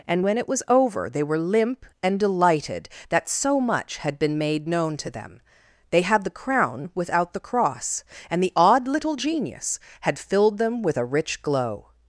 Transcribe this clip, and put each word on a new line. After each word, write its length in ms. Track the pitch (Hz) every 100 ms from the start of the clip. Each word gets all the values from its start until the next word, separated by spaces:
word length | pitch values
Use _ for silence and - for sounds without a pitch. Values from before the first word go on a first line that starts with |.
| -
And 180 | 180
when 140 | 190 226
it 100 | -
was 140 | 262 -
over 420 | 247 262 190 92
they 120 | 135
were 160 | 147 160
limp 480 | 165 220 226 262 - _
and 160 | 185 196
delighted 720 | 202 185 175 156 - 87 - - -
that 180 | 165 -
so 320 | - 277 277
much 380 | 247 165 - -
had 200 | 151 143
been 200 | 151 151
made 300 | 151 151 156
known 280 | 170 160 151
to 120 | -
them. 300 | 110 101 95 _ _ _ _ _
They 120 | 170
had 220 | 180 214
the 60 | 185
crown 600 | - - 262 143 120 175
without 380 | - 175 170 175
the 80 | 196
cross, 640 | - 247 175 127 - - _ - -
and 120 | 170
the 100 | 185
odd 320 | - 175 254 254
little 300 | 302 302 285
genius 640 | 269 330 160 - - - - -
had 180 | - 143
filled 380 | - 196 214 208
them 240 | 226 240
with 140 | 196 127
a 80 |
rich 380 | 120 143 - -
glow. 480 | - 135 120 104 - _